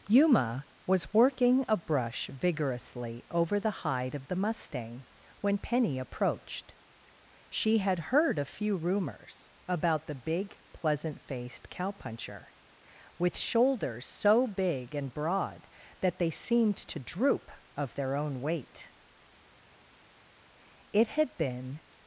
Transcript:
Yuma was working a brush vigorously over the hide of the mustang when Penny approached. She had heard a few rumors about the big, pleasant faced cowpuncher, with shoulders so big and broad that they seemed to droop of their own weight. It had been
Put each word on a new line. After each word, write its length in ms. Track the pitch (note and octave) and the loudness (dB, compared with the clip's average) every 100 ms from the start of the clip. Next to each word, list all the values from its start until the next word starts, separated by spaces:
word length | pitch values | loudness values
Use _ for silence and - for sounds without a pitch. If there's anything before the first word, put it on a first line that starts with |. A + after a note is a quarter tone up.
| - | 6
Yuma 560 | A#3 D#4+ G3+ A2+ B2 - - - | 6 8 6 4 -4 -8 -10 0
was 260 | F#3 - | 0 4
working 500 | G#3+ C4 - B3 B3+ - | 4 4 4 4 4 2
a 100 | G#3 | -2
brush 520 | - D3 A#2 - - | 2 0 0 -6 -8
vigorously 880 | C3+ F3+ D#3 C#3+ B2 - B2 A#2+ A#2 - | -2 -2 0 -2 -2 -6 -8 -6 -8 -4
over 300 | E3+ E3+ G3+ | 0 2 2
the 240 | G#3 G3+ | 0 -2
hide 320 | D#3+ B2+ B2+ | -2 0 -2
of 120 | C#3 C3+ | -6 -4
the 80 | |
mustang 720 | F3+ G3+ A3+ - C3 A2+ A#2+ - - - - | -2 0 -2 -6 -6 -6 -12 -16 -20 -20 -4
when 180 | G3+ G3+ | 0 0
Penny 400 | - B3 G#3 C3 | 0 2 2 0
approached. 760 | C3 - F#3 A2 - - - - - - - - - - - | -6 0 0 0 -8 -14 -14 -20 -20 -20 -20 -20 -20 -20 -10
She 280 | - A3 A3 | -4 2 2
had 320 | G3 F3+ - | 2 0 2
heard 300 | C4+ E4 D#3 | 2 2 0
a 60 | |
few 300 | C#3+ - G#3 F#3+ | -4 -4 -2 0
rumors 720 | E3 G3+ D#3 G2 - - - - - | 0 0 -2 -6 -16 -20 -20 -18 -6
about 400 | F3+ E3+ D#3 - | -2 0 0 -2
the 80 | |
big, 420 | C#3 D#3 E3 G3+ - - | -8 -2 -2 -4 -12 -20
pleasant 480 | - D#3+ D3+ D#3+ C#3+ | -4 0 0 -2 -8
faced 480 | - B2+ B2+ - - | -8 -8 -8 -12 -14
cowpuncher, 760 | - F#3 G#3 B2 A2+ - G2+ - - - - - - - - | -6 -6 -6 -10 -8 -10 -12 -16 -20 -20 -20 -20 -20 -20 -2
with 180 | F3 - | -2 -2
shoulders 680 | - A3+ C4 B3+ C#3 A2+ | -2 2 4 2 -4 -6
so 420 | - - G#3 A3+ B3+ | -10 0 4 4 4
big 480 | F#3+ F#3 C3+ B2 | 0 0 0 -2
and 180 | C#3+ C#3 | -4 -4
broad 540 | D3 D3+ F#3+ A#2+ F#2 - - - - | -4 -2 0 -2 -6 -20 -20 -20 -2
that 160 | F#3 - | -2 2
they 140 | E3 | -2
seemed 460 | - - A#3+ A3 G3+ | -2 0 2 4 0
to 220 | - - | -6 -8
droop 520 | B2 F3 C#4 A#2+ - - - - | -8 0 0 0 -4 -20 -12 -6
of 160 | C#3 | -4
their 220 | - C3+ | -4 -2
own 260 | C#3 D3+ C3 | -2 -2 -4
weight. 500 | C#3 E3 - - - - - - - - - - - - - - - - - - - - - - - | -2 -4 -6 -16 -18 -20 -20 -20 -20 -20 -20 -20 -20 -20 -20 -20 -20 -20 -20 -20 -20 -20 -20 -20 0
It 160 | G3+ A3+ | 2 2
had 260 | - D4+ - | 2 0 0
been 440 | C#3 B2 B2+ D3+ - - | -2 -2 -6 -10 -12 -20